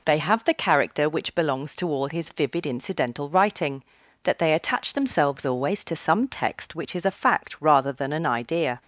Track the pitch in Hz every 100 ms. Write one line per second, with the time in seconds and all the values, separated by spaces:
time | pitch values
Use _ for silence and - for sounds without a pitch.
0 | - 151 151 226 - 320 - 147 98 -
1 | - 139 - - 156 131 151 - 175 139
2 | 139 165 160 - 143 170 156 123 - 175
3 | 123 120 143 180 202 - 147 135 _ _
4 | _ _ - - 165 156 - 247 - -
5 | 277 - 143 139 139 127 139 202 - 160
6 | - 180 254 - - - - 160 - 180
7 | 190 - 262 190 - - 156 143 135 131
8 | 139 151 160 117 117 170 147 123